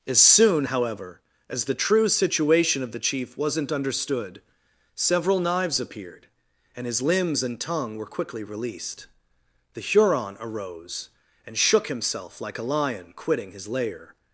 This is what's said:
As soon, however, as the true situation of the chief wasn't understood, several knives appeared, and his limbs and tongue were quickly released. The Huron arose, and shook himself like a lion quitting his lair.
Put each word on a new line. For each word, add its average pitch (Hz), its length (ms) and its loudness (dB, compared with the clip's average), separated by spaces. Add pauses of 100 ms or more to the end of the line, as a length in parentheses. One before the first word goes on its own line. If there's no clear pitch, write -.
As 131 120 4
soon, 185 460 8
however, 113 560 -4 (300)
as 123 160 -2
the 135 80 0
true 220 340 4
situation 165 760 2
of 120 100 -6
the 117 80 -8
chief 127 360 -4
wasn't 147 360 -2
understood, 127 720 -4 (520)
several 180 460 2
knives 175 400 0
appeared, 98 480 -10 (480)
and 123 100 -8
his 120 160 -2
limbs 160 420 0
and 120 160 -6
tongue 127 380 -4
were 107 80 -8
quickly - 380 -6
released. 104 640 -8 (680)
The 113 80 -10
Huron 139 580 2
arose, 95 680 -8 (360)
and 113 120 -8
shook - 300 4
himself 107 520 -6
like 107 180 -8
a 113 60 -6
lion 123 520 -2
quitting 113 360 -2
his 98 160 -12
lair. 107 460 -4 (200)